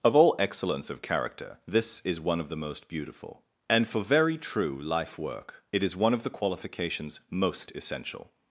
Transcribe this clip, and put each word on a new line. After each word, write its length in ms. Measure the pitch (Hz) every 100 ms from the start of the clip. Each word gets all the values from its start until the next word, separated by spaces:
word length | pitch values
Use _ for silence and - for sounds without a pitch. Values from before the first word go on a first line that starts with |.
Of 120 | 117
all 200 | 143 170 -
excellence 500 | 98 - 92 71 71
of 140 | 65
character 560 | - 80 60 - 50 - -
this 340 | 107 110 -
is 160 | - 82
one 200 | 80 82
of 100 | 76
the 60 |
most 320 | 78 76 71 -
beautiful, 560 | 80 73 - - - _ _ -
and 180 | 113 113
for 160 | 110
very 320 | 101 147 160
true 460 | 160 - 110 82 67
life 380 | 76 80 80 -
work 420 | 76 55 - - _
it 120 | 101
is 120 | 95
one 200 | 87 113
of 80 | 120
the 80 | -
qualifications 880 | - 98 90 - - 85 - 76 - _
most 420 | 90 95 - -
essential. 560 | 73 - 67 - - - _ _